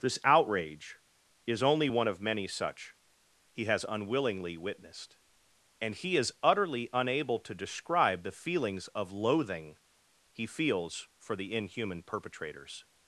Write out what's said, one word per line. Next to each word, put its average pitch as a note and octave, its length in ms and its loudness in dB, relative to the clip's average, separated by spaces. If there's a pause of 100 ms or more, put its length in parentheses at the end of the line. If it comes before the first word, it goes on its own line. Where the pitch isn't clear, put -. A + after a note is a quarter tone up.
This B2+ 240 0
outrage G#2 720 4 (480)
is A#2 160 0
only D3+ 260 6
one A#2 220 4
of F#2+ 140 0
many G#2 260 -2
such - 480 -6 (560)
he A2+ 140 -4
has G#2 240 2
unwillingly G#2 680 -2
witnessed, - 600 -10 (640)
and A2 120 -4
he F3+ 220 -4
is B2 160 2 (100)
utterly D#3+ 520 2
unable B2+ 460 0
to - 140 -10
describe G2 720 0
the F#2+ 80 -6
feelings A#2 580 -4
of G2 220 -4
loathing G2 680 0 (540)
he A2+ 160 -8
feels F#2+ 680 -2
for - 180 -6
the F#2+ 180 -6
inhuman G2+ 500 -4
perpetrators. - 840 -10 (220)